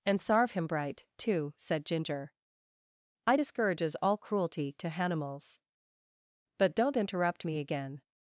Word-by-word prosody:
"And 200 0 +4
sarve 225 +6 +4
him 180 -6 -2
bright, 150 -4 -3
too," 160 -10 0
said 155 -4 -2
Ginger. 155 -4 -2 0.9
"I 245 +3 +8
discourages 210 - +1
all 200 +2 +4
cruelty 170 -9 -2
to 170 +4 -5
hanimals. 155 -5 -3 1.0
But 190 -5 +4
don't 255 +3 +3
interrupt 180 -5 0
me 155 -2 -2
again. 140 -1 -5
170 Hz, 130 wpm, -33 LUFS, 150-200 Hz, 1.0 s, I